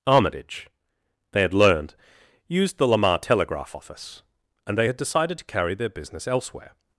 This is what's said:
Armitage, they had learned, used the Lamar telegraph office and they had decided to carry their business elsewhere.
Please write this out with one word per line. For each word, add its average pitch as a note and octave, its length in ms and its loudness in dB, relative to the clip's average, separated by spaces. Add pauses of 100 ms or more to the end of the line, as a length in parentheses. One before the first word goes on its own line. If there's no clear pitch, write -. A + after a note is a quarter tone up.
Armitage, G2+ 600 0 (640)
they G2+ 100 2
had F2+ 120 2
learned, F#2 420 4 (520)
used F#3 300 -2
the C#3 100 2
Lamar G2+ 320 4
telegraph D#2+ 580 -2
office - 480 -18 (420)
and G#2 120 -4
they A2+ 100 2
had B2+ 120 -2
decided E3 420 -2
to - 80 -20
carry F2+ 300 -2
their A2+ 140 -6
business - 380 -12
elsewhere. - 460 -6 (260)